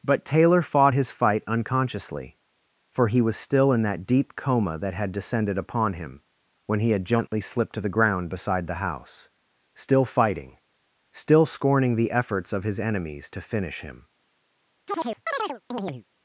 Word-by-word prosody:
But 140 -1 +1
Taylor 165 +4 +6
fought 140 -3 +4
his 130 -3 0
fight 110 -3 +1
unconsciously, 115 - -3 0.5
for 125 -2 +2
he 125 +4 +2
was 115 -2 +2
still 135 0 +3
in 115 -3 +3
that 100 -4 -3
deep 130 +3 +1
coma 110 - -1
that 95 +2 -5
had 100 -1 -4
descended 100 0 -2
upon 110 0 -1
him 75 -5 -12 0.4
when 105 0 -1
he 115 +1 +2
had 100 -3 0
gently 115 +1 0
slipped 115 +2 -3
to - - -5
the 105 - -2
ground 100 -5 +2
beside 90 -1 -3
the 90 - -5
house, 85 -9 -7 0.4
still 135 -1 +2
fighting, 70 - 0 0.5
still 155 +1 +5
scorning 135 -5 +2
the 115 -1 0
efforts 110 -7 -2
of 100 - -3
his 105 -1 -3
enemies 90 -10 -5
to - - -10
finish - - -5
him. 60 0 -16
110 Hz, 155 wpm, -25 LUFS, 95-125 Hz, 0.5 s, Taylor